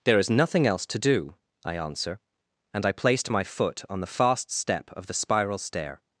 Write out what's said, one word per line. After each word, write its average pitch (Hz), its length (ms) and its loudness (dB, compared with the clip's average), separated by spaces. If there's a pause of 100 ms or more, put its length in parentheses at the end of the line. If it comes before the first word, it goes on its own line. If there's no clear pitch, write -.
"There 110 160 6
is 95 100 2
nothing 147 360 4
else 95 220 2
to - 120 -4
do," 107 360 2 (280)
I 85 140 -4
answer, 82 420 -6 (540)
and 101 120 -2
I 98 60 4
placed 127 380 0
my 101 140 2
foot - 460 -4
on 95 120 -4
the 90 60 -4
fast - 440 0
step - 420 -4
of 92 140 -12
the - 60 -8
spiral 101 440 0
stair. 73 440 -8 (200)